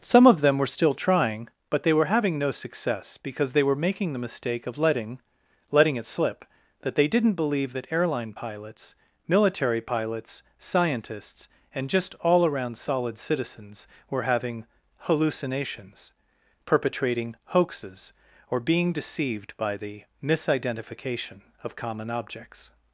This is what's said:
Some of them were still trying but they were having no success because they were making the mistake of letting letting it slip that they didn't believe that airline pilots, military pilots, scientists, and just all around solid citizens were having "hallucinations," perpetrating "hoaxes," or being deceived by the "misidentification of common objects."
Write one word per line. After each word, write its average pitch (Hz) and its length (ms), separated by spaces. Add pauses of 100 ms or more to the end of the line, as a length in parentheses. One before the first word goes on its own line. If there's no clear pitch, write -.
Some 247 220
of 190 160
them 139 160
were 139 100
still 143 280
trying 120 520 (220)
but 147 140
they 160 100
were 151 180
having 202 260
no 143 140
success - 680
because 131 360
they 147 100
were 139 140
making 180 340
the 131 80
mistake 120 480
of 123 120
letting 127 400 (500)
letting 147 260
it 117 120
slip 131 360 (380)
that 127 140
they 147 120
didn't 220 280
believe 143 380
that 127 180
airline 147 420
pilots, 107 640 (320)
military 160 540
pilots, 113 600 (160)
scientists, 131 920 (260)
and 135 140
just 185 320
all 175 240
around 127 320
solid 123 420
citizens 113 680 (220)
were 127 140
having 120 420 (340)
"hallucinations," 139 1120 (520)
perpetrating 123 680 (120)
"hoaxes," - 680 (360)
or 127 120
being 170 320
deceived 131 640
by 104 180
the 104 300 (160)
"misidentification 123 1200 (200)
of - 140
common 110 340
objects." 113 600 (220)